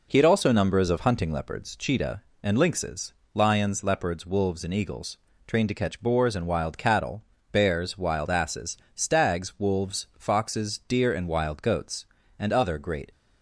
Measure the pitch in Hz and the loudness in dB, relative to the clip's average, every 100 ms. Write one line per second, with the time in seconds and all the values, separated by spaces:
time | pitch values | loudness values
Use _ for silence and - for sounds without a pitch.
0 | _ 131 151 202 143 110 98 95 90 85 | _ 6 6 6 4 4 4 2 2 2
1 | 123 123 82 73 - 52 - - - 127 | 2 0 -2 -4 -6 -10 -10 -8 -2 -2
2 | - 104 _ _ 104 107 170 - - - | -2 -6 _ _ -2 2 2 0 -8 -10
3 | - _ _ 104 107 107 101 95 98 95 | -14 _ _ 0 4 4 0 -2 -2 0
4 | 87 80 87 98 92 82 87 98 87 65 | -2 -6 -2 0 0 -2 -4 -4 -4 -6
5 | - - _ _ - 113 107 101 85 - | -12 -14 _ _ -4 0 0 -2 -4 -2
6 | 120 123 123 101 85 85 80 - 120 104 | 0 2 2 0 -2 -2 -2 -2 2 2
7 | 73 104 _ _ _ 104 101 85 90 - | 0 -10 _ _ _ 2 2 2 -4 -4
8 | 90 80 76 87 80 60 - - _ - | -2 -2 0 0 -2 -6 -10 -14 _ -8
9 | - 160 135 87 92 - 101 95 98 - | 0 2 2 0 -4 -4 0 0 -2 -8
10 | - _ - 104 107 110 107 - _ 123 | -12 _ 0 0 0 -6 -6 -8 _ 0
11 | 123 92 87 80 78 76 117 87 - - | 2 0 -2 -2 -2 -2 -2 -2 -2 -12
12 | - _ _ - 104 120 95 76 87 76 | -14 _ _ -6 0 0 0 -4 -4 -6
13 | - _ _ _ | -8 _ _ _